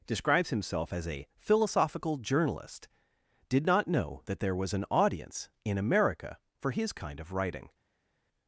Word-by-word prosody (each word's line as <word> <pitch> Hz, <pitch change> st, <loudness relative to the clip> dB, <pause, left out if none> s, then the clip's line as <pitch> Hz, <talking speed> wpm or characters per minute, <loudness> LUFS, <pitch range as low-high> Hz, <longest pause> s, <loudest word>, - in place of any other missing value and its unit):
Describes 155 Hz, +3 st, +3 dB
himself 90 Hz, -, -3 dB
as 85 Hz, -1 st, -4 dB
a 75 Hz, -3 st, -7 dB
"philosophical 200 Hz, -7 st, +2 dB
journalist." 140 Hz, +5 st, -1 dB, 0.6 s
Did 135 Hz, +4 st, +3 dB
not 185 Hz, +3 st, +4 dB
know 170 Hz, -3 st, -1 dB
that 95 Hz, -, -5 dB
there 95 Hz, -2 st, 0 dB
was 95 Hz, +2 st, -2 dB
an 100 Hz, 0 st, -1 dB
audience -, -, +1 dB, 0.2 s
in 100 Hz, -2 st, -1 dB
America 100 Hz, +2 st, +1 dB, 0.2 s
for 135 Hz, -, -1 dB
his 220 Hz, -1 st, -2 dB
kind 75 Hz, -3 st, -10 dB
of 80 Hz, +3 st, -12 dB
writing. 95 Hz, -1 st, -3 dB
105 Hz, 150 wpm, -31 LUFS, -, 0.6 s, not